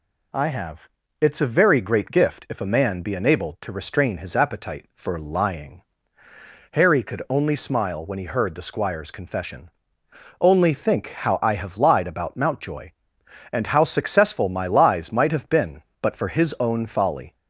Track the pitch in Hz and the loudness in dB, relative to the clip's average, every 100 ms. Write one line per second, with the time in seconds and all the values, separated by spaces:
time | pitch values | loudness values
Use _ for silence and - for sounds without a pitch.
0 | _ _ _ 131 151 120 85 78 - _ | _ _ _ -4 -2 -4 -8 -12 -20 _
1 | _ _ 151 - 131 120 208 143 95 113 | _ _ 0 2 0 4 4 4 2 0
2 | 95 180 135 - - - 98 117 127 90 | 2 2 2 0 -14 -8 0 2 2 -2
3 | 87 95 113 156 78 - - 98 - - | -4 0 2 2 -2 -8 -10 -8 -4 -2
4 | 135 87 90 120 143 107 - 76 _ _ | -2 -4 -4 0 0 -2 -10 -10 _ _
5 | - 85 78 82 101 82 73 90 _ _ | -6 -6 -4 -2 -2 -4 -12 -20 _ _
6 | _ _ - - - - _ 143 180 147 | _ _ -20 -20 -20 -20 _ 2 4 4
7 | 110 110 - 139 151 147 - 131 98 80 | 0 -10 -2 0 0 -2 -2 -2 -2 -4
8 | 85 98 90 127 104 82 - - 101 82 | -8 -8 -4 -2 -2 -4 -10 -4 -4 -4
9 | 78 - 87 98 90 - 82 _ _ _ | -10 -14 -8 -8 -8 -14 -18 _ _ _
10 | _ - - _ 180 190 175 139 - 147 | _ -20 -20 _ 4 6 4 2 0 0
11 | - - 120 95 110 104 92 95 143 120 | -2 -4 0 2 0 -2 -6 2 4 4
12 | 90 82 85 - 151 135 - 73 - _ | 0 -6 -8 -4 -4 -4 -10 -12 -14 _
13 | _ _ _ - - 123 107 143 160 - | _ _ _ -20 -6 -4 0 2 2 0
14 | - - 202 - 98 92 92 110 156 92 | 2 4 4 2 -2 -2 2 4 4 2
15 | 82 110 151 156 - 160 90 71 _ _ | -2 0 0 -2 0 0 0 -8 _ _
16 | 110 - 95 151 165 - 120 117 113 - | -4 -2 -4 0 0 0 -2 -2 -2 0
17 | 95 69 73 _ | -2 -2 -14 _